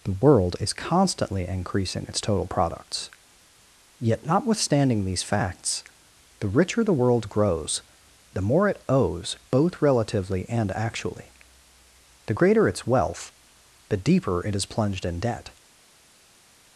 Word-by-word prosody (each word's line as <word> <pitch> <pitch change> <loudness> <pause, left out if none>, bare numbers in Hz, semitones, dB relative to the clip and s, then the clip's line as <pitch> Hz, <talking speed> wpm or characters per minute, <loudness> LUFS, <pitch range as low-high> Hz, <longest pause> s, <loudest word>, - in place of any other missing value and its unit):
The 100 +4 -2
world 110 -13 +6
is 105 - -1
constantly 175 - 0
increasing 95 +1 -4
its - - -2
total - - -1
products. - - -3 0.9
Yet, 115 -1 -1
notwithstanding 150 - +2
these 95 -1 -1
facts, - - -2 0.6
the - - -3
richer 175 - +2
the 195 - +2
world 120 -4 +3
grows, 100 -5 0 0.5
the - - -4
more 170 - +3
it - - -5
owes 130 -1 +1
both 150 +8 +2
relatively 105 -9 +1
and 115 -4 -1
actually; 110 +3 -6 0.9
the 110 - 0
greater 200 - +5
its - - -3
wealth, - - 0 0.6
the 105 - 0
deeper 105 - +1
it 105 -1 -3
is 100 0 -1
plunged 100 -3 -3
in 85 -1 -5
debt. 120 +5 -5
115 Hz, 130 wpm, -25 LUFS, 95-150 Hz, 0.9 s, world